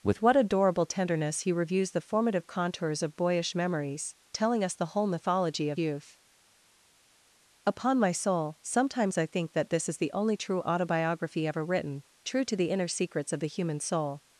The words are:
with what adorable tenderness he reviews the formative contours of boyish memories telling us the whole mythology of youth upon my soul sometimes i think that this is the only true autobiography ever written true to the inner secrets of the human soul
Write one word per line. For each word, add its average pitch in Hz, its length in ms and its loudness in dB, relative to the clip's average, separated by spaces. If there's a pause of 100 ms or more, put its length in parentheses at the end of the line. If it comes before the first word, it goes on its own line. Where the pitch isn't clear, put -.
with 202 200 2
what 240 120 6
adorable 190 520 4
tenderness 160 540 0
he 185 100 0
reviews 175 400 0
the 170 100 -2
formative 214 460 0
contours 170 560 -2
of 151 120 -4
boyish 175 380 0
memories 156 640 -2 (180)
telling 220 300 0
us 180 100 -2
the 170 140 -4
whole 208 180 -2
mythology 175 640 0
of 147 80 -4
youth 147 440 -4 (1500)
upon 254 340 0
my 196 120 4
soul 170 500 -2
sometimes 240 560 0
i 160 80 2
think 165 280 -4
that 156 180 0
this 165 180 0
is 165 80 -6
the 156 160 -2
only 208 240 0
true 185 240 -2
autobiography 165 840 -2
ever 156 180 -4
written 151 380 -4 (220)
true 262 200 0
to 214 120 -2
the 180 120 2
inner 185 180 0
secrets 165 460 -2
of 151 60 -4
the 156 80 -2
human 156 340 -2
soul 147 400 -2 (200)